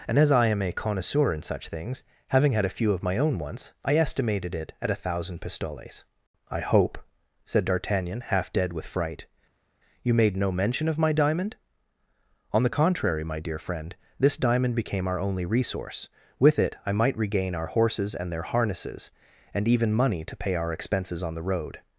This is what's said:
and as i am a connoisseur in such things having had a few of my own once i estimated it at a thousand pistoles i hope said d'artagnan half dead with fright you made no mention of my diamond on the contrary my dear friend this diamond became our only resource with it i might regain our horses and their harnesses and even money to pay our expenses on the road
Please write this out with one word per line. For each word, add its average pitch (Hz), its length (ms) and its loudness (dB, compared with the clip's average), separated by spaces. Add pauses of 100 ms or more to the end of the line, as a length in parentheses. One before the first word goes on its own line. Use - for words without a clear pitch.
and 117 100 2
as 147 140 6
i 123 160 6
am 104 140 2
a 92 100 0
connoisseur 107 600 0
in 78 120 -4
such - 260 -6
things 87 340 -8 (260)
having 135 240 4
had 107 120 2
a 92 100 -4
few 107 160 2
of 92 120 -2
my 92 140 0
own 139 200 0
once - 360 -8 (120)
i 147 120 2
estimated 104 580 0
it 80 260 -6
at 107 80 -2
a 101 100 -2
thousand 87 420 -4
pistoles 76 640 -8 (440)
i - 120 -4
hope - 360 2 (480)
said 101 200 0
d'artagnan 95 560 -2
half 95 300 -2
dead 92 220 0
with 80 120 -6
fright 82 420 -6 (760)
you 120 100 2
made 110 220 4
no 98 160 2
mention 104 380 0
of 151 100 -2
my 156 140 2
diamond 156 420 0 (1000)
on 120 120 4
the 120 100 0
contrary 127 480 2
my 80 160 -4
dear 80 200 -4
friend 82 360 -6 (240)
this 139 180 4
diamond 123 380 2
became 98 320 0
our 92 140 0
only 95 240 0
resource 87 640 -2 (320)
with 143 180 8
it 95 160 2 (100)
i 101 60 -2
might 113 260 0
regain 101 380 0
our 82 120 -4
horses 110 460 0
and 87 200 -4
their 82 100 -4
harnesses - 680 -2 (420)
and 104 160 2
even 113 240 4
money 110 320 2
to - 120 -12
pay 92 200 -2
our 85 160 0
expenses 90 500 -2
on 82 120 -4
the 82 80 -6
road 87 360 -2 (200)